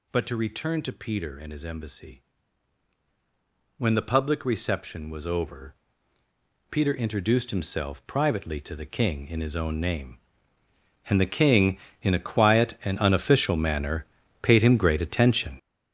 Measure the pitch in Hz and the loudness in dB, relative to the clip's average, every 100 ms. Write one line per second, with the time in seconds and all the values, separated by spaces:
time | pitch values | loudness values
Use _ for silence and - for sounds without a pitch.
0 | _ 123 - 117 110 - 160 160 143 - | _ -4 -2 -4 -4 -4 -6 -4 -6 -10
1 | - 107 80 69 76 76 82 82 76 - | -6 -6 -6 -10 -12 -10 -8 -8 -10 -14
2 | - 65 _ _ _ _ _ _ _ _ | -18 -20 _ _ _ _ _ _ _ _
3 | _ _ _ _ _ _ _ _ 120 110 | _ _ _ _ _ _ _ _ 0 0
4 | - 131 139 147 131 107 - 98 - 82 | 2 0 2 -2 -2 -2 -2 -4 -4 -12
5 | 78 78 80 87 78 69 69 _ _ _ | -10 -8 -4 -2 -4 -8 -18 _ _ _
6 | _ _ _ _ _ _ _ 151 143 139 | _ _ _ _ _ _ _ -2 -2 0
7 | 113 107 92 123 - 98 80 80 71 69 | -2 -2 2 0 0 -4 -4 -4 -6 -10
8 | - 139 151 107 82 76 - 76 78 - | -6 -2 0 -2 -6 -8 -8 -12 -10 -2
9 | 107 71 71 82 80 80 80 78 87 82 | -2 -2 -6 -6 -4 -4 -4 -2 -2 -4
10 | 65 - _ _ _ _ _ _ _ _ | -8 -18 _ _ _ _ _ _ _ _
11 | - 98 95 - 151 113 95 95 - _ | -2 0 0 2 4 6 4 0 -14 _
12 | 104 92 - - 107 110 117 - 101 95 | 0 0 0 4 6 6 2 -4 -6 0
13 | 101 95 - 139 - 82 80 73 73 78 | 2 2 4 2 2 0 0 -2 -2 -4
14 | - _ _ _ - 113 120 120 90 78 | -8 _ _ _ 4 6 6 6 4 2
15 | 82 - 120 117 - 67 _ _ _ | -2 4 4 4 -4 -12 _ _ _